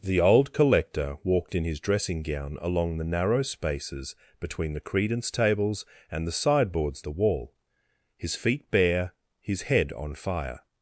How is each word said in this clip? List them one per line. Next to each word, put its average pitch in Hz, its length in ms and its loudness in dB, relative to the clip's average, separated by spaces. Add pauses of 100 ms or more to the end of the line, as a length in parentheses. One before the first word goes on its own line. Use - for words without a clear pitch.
The 95 160 0
old 110 360 6
collector 80 720 2
walked 90 320 0
in 82 80 0
his 80 160 -2
dressing 95 420 -2
gown 71 380 -4
along 85 360 0
the 80 80 -4
narrow 92 380 0
spaces 71 720 -6 (240)
between 78 340 -4
the 76 80 -6
credence 107 480 -2
tables 107 560 0 (240)
and 82 160 -4
the 85 80 -4
sideboards 85 720 0
the 87 60 -6
wall; 80 440 0 (640)
his - 180 -6
feet 123 340 -2
bare, 90 440 4 (260)
his 101 220 -4
head 92 320 2
on 73 220 -8
fire. 76 440 -6 (220)